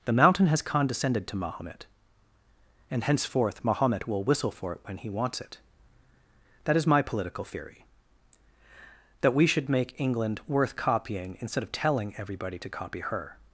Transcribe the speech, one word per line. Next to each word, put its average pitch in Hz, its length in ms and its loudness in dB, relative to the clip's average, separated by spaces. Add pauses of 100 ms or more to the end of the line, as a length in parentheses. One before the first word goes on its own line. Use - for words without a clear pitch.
The 120 80 0
mountain 175 340 6
has 156 160 4
condescended 127 640 0
to - 80 -10
Mahomet; 85 500 -8 (1040)
and 123 140 -2
henceforth 127 600 2
Mahomet 113 440 2
will 101 160 -2
whistle 120 260 2
for 92 240 -6
it - 100 -10
when 95 140 -10
he 110 120 -10
wants 117 300 -4
it. - 200 -14 (1040)
That 151 120 2
is 160 120 2
my 147 160 6
political 95 420 -4
theory: - 400 -14 (1300)
that 127 140 4
we 151 120 6
should 143 220 0
make 127 320 0
England 113 480 0
worth 139 300 0
copying 98 600 -2
instead - 220 -4
of 104 80 -10
telling 120 460 0
everybody 95 440 -8
to - 100 -10
copy 90 300 -8
her. 85 380 -6 (160)